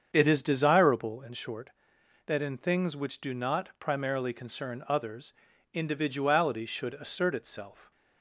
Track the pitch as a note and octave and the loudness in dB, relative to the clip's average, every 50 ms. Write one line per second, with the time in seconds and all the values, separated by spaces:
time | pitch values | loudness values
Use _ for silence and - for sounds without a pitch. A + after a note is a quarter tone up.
0 | _ _ - D#3+ C#3+ D3 D#3 C#3 - - C#3+ B2+ C#3+ D3 D#3+ F#3+ F#3 D3+ B2 A2+ | _ _ 4 4 6 6 6 4 2 0 2 4 6 6 8 8 8 6 4 2
1 | - A2 G#2+ B2+ C3+ A#2 A#2+ - - - A2+ G#2+ B2+ - _ _ _ _ _ _ | -2 -8 -8 -10 -12 -12 -10 -10 -8 -8 -10 -10 -12 -16 _ _ _ _ _ _
2 | _ _ _ _ _ - D#3 D3 D3 C#3+ C3+ B2 - F3+ F3 F3+ F#3 E3+ C#3+ C#3+ | _ _ _ _ _ -2 -2 -2 -2 -4 -6 -4 0 0 2 2 0 -2 -2 -4
3 | C#3 B2+ - - - C#3 B2+ B2 B2 C3 D3 F3+ F#3 - _ _ - - C#3+ C#3 | -6 -6 -6 -6 -6 -6 -6 -2 -2 -2 -2 -2 -4 -8 _ _ -4 -2 -2 -2
4 | C#3 C3+ C#3 C3 B2+ B2+ A#2+ - B2+ A2+ - - C#3+ B2+ A#2+ B2+ - - C#3+ D3 | -2 -2 -2 -2 -2 -4 -6 -6 -8 -8 -6 -6 -6 -8 -8 -10 -4 -2 -2 -2
5 | C3 A2 G#2+ B2 C#3+ - _ _ _ _ _ _ _ _ - E3 D#3+ D3+ D3+ C#3 | -2 -4 -10 -10 -14 -14 _ _ _ _ _ _ _ _ -6 -4 -2 -2 -2 -2
6 | D#3 C#3+ B2+ C#3+ C#3 C#3+ D3 D#3+ E3+ D3 A#2 A2 A#2 A2+ - - - B2 - - | -2 -2 0 0 2 4 4 4 4 2 -2 -4 -6 -8 -6 -6 -6 -6 -6 -6
7 | D3 - - - F3+ F3+ D3+ A#2 - - - A2+ G2+ G2+ - _ - _ _ _ | -6 -6 -2 0 0 0 -2 -4 -8 -8 -10 -10 -12 -14 -18 _ -20 _ _ _
8 | _ _ _ _ | _ _ _ _